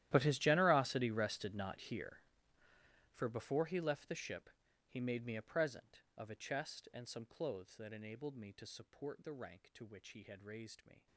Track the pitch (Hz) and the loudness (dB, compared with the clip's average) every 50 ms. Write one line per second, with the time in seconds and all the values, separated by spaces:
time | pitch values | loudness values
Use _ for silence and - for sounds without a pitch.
0 | _ _ - 143 135 151 135 - - 151 151 175 185 180 156 139 127 - - 135 | _ _ 6 8 8 8 4 6 6 6 8 8 10 10 8 8 6 4 2 2
1 | 123 117 110 113 107 107 - - - 101 104 101 98 95 90 - - - 123 98 | 2 2 4 2 2 2 0 -2 -4 -4 -2 -2 -2 -4 -4 -8 -8 -6 -4 -4
2 | 69 - - - _ _ _ _ _ _ _ _ - - - - - - - - | -4 -6 -10 -16 _ _ _ _ _ _ _ _ -20 -20 -20 -20 -20 -20 -20 -20
3 | _ _ _ - 131 117 113 113 - - 135 147 160 156 180 180 165 151 147 - | _ _ _ -2 -2 -2 -2 -4 -4 0 2 2 2 2 0 0 2 2 0 0
4 | - - 165 - - - 101 - _ - - _ _ _ _ _ _ _ - 127 | -4 -8 -8 -6 -4 -6 -6 -8 _ -14 -20 _ _ _ _ _ _ _ -6 -2
5 | 127 123 120 120 117 120 113 110 - - - 165 160 147 113 90 _ _ - - | 0 0 0 0 -2 -4 -6 -6 -6 -2 2 2 2 2 0 -10 _ _ -20 -20
6 | _ _ _ - 113 107 107 _ - - 139 135 156 - - - - - - 123 | _ _ _ -10 -10 -10 -8 _ -4 -2 -2 -2 -2 -6 -10 -14 -14 -12 -12 -10
7 | 120 - - 120 117 _ - - 170 143 107 95 92 - - - 110 107 110 107 | -10 -8 -8 -10 -10 _ -6 -4 -4 -2 -2 -4 -8 -12 -12 -12 -10 -10 -8 -8
8 | 107 107 110 120 147 147 135 123 107 101 98 - 113 104 - - 113 _ - - | -8 -8 -8 -6 -8 -8 -8 -8 -12 -12 -12 -14 -14 -14 -12 -14 -16 _ -12 -8
9 | 139 147 - - - 160 147 131 113 87 87 - - - _ - 123 101 107 95 | -8 -8 -8 -8 -10 -10 -8 -8 -10 -12 -12 -18 -20 -20 _ -14 -14 -14 -14 -14
10 | - - - 113 95 - 101 98 101 104 107 113 113 107 - - _ - - - | -14 -14 -14 -14 -12 -12 -12 -12 -10 -10 -8 -8 -10 -10 -14 -16 _ -20 -20 -20
11 | _ _ _ | _ _ _